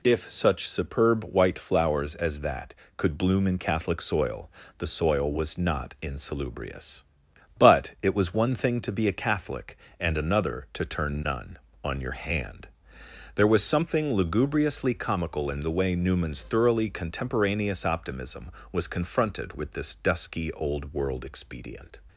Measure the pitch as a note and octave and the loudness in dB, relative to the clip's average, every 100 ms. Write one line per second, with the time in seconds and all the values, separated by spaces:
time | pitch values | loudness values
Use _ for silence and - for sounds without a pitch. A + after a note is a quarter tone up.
0 | A#2+ A#2 - - A2 F#2 - - F2 - | 4 2 2 2 2 2 -2 -4 -2 4
1 | A2+ A2+ F#2 F#2 F#2 - - F2 D#2+ D2 | 4 4 2 4 4 2 0 2 4 0
2 | C#2+ C#2+ E2 D2 C#2+ C2 - - - - | -2 -2 -4 -2 -6 -6 -10 -18 -18 -2
3 | F#2 D2+ F#2 F#2+ F#2+ F#2 - D#2 E2 E2+ | -2 2 2 4 2 0 -2 -2 -2 -4
4 | - E2 C2 A1 G1+ - - _ F2 - | 0 0 -2 -4 -12 -20 -20 _ -6 0
5 | E2 C#2+ C#2+ D2 D#2 - F2 C#2+ B1 - | 2 2 0 0 -2 0 0 -2 -6 -10
6 | D2 C#2 - C#2+ C2 A#1 G1+ - - - | -8 -2 -2 -2 -6 -8 -12 -8 -6 -6
7 | _ _ _ - - - A#2+ D#2 - - | _ _ _ -20 -20 8 8 8 2 -2
8 | G2 G2+ F2+ G#2+ A#2+ B2+ B2 A#2+ A2 G2+ | 0 2 2 2 0 2 0 0 -2 0
9 | G#2 - A#2 G2+ - B1 - - - - | 0 0 -2 -2 -4 -10 -10 -20 -20 -4
10 | E2+ D#2 D#2 G#2 D#2+ B1 - - - - | -2 0 2 2 0 -6 -10 -6 -4 -2
11 | D2 D2 D2 B1+ G1+ - _ - C#2+ C2+ | -2 -2 -2 -4 -8 -18 _ -8 -4 -4
12 | B1+ - - D#2 G#1 - - _ - - | -6 -8 -4 -4 -6 -12 -20 _ -20 -20
13 | - - - - G#2 G#2+ - D3+ E3+ D#3+ | -20 -18 -8 2 6 6 6 2 2 0
14 | D3+ G#2+ E2+ G2+ C#3 D3+ D3 - C3 A#2 | 2 2 2 2 2 2 0 0 -2 -2
15 | - G2 E2 D#2 C#2+ C#2+ D#2 E2 F#2+ F2+ | -2 -2 -2 -2 -2 -2 -2 0 2 2
16 | F#2 F2+ D#2+ D2+ - A2+ A#2+ A2+ A2 - | 2 2 0 -4 -2 2 4 2 -2 -4
17 | E2 - B2+ A#2 G2+ G#2 G#2 F#2 - E2 | -8 -6 -2 2 2 0 -2 -2 -2 -2
18 | - C2 B1+ - A#1+ - - F2+ - - | -4 -8 -6 -8 -10 -16 -6 -4 -2 -4
19 | F2 - A2+ - - - D2 - C#2+ - | -2 0 0 -2 -10 -8 -8 -6 -8 -2
20 | F#2 E2 - E2 D#2+ - D2 C#2+ C#2 D2 | 0 0 -2 -4 -6 -4 -2 -2 -4 -4
21 | C#2 B1+ C2 - - A#1+ A#1 G#1+ - - | -4 -4 -6 -8 -8 -12 -12 -14 -16 -20
22 | - | -20